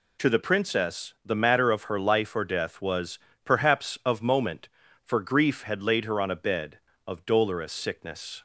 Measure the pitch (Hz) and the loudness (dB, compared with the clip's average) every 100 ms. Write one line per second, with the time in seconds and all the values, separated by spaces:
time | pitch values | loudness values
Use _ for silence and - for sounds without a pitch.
0 | _ - 135 110 - 190 202 101 87 - | _ 0 2 2 2 0 2 -2 -2 -4
1 | - _ 98 107 117 123 123 107 - 104 | -14 _ -6 0 4 4 4 0 -2 -2
2 | 98 107 107 113 92 90 82 - 98 90 | 2 2 0 -4 -2 -2 -4 -4 -2 -2
3 | 87 - _ _ - 123 147 139 - - | -4 -12 _ _ 0 2 4 2 -2 -4
4 | 127 110 117 135 110 78 - _ _ _ | -2 0 2 2 0 -6 -16 _ _ _
5 | - 117 92 135 151 123 - 104 101 113 | -4 -4 2 2 2 0 -6 -4 0 0
6 | 110 107 98 87 104 90 76 - _ _ | 0 -2 -2 -2 -2 -2 -4 -14 _ _
7 | - 90 - 113 107 90 78 - 107 - | -10 -10 2 2 2 -2 -8 -6 -8 -8
8 | 85 76 - - | -12 -12 -14 -14